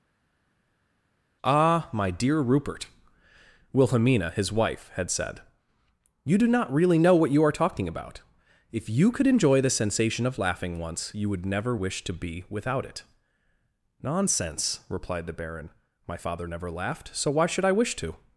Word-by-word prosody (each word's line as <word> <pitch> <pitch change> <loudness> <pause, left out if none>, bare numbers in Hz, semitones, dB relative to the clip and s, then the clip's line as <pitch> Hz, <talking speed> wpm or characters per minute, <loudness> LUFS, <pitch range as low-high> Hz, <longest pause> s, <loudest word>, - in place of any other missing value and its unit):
"'Ah, 155 +4 +4
my 100 -4 -1
dear 125 - 0
Rupert,' 140 +1 0 0.8
Wilhelmina, 125 -7 +3
his 100 +3 -2
wife, 110 -1 -2
had - - -5
said, - - -3 0.8
'you 165 +9 +3
do 235 +3 +5
not 235 - +2
really 170 +3 +4
know 175 +3 +7
what 160 -1 +4
you 145 +2 +4
are 150 - +5
talking 155 - -1
about! 80 - -11 0.5
If 115 -1 -7
you 160 - +4
could 275 +2 0
enjoy 150 - +5
the 135 - +2
sensation 115 +1 +1
of 130 +1 -3
laughing 90 -2 -3
once 85 +2 -7
you 105 0 -4
would 95 -2 -5
never 105 +5 -2
wish 95 -3 -4
to - - -5
be 85 +1 -10
without 105 0 -4
it.' - - -13 1.0
"'Nonsense!' 150 - 0
replied 85 -1 -7
the - - -7
Baron. 80 0 -11 0.4
'My - - -7
father 85 +1 -7
never 85 +1 -9
laughed, 90 +2 -7
so 150 - 0
why 160 +3 +3
should 180 +2 -2
I 190 - +5
wish 235 +4 +2
to?' 80 -1 -8
115 Hz, 165 wpm, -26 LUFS, -, 1.0 s, know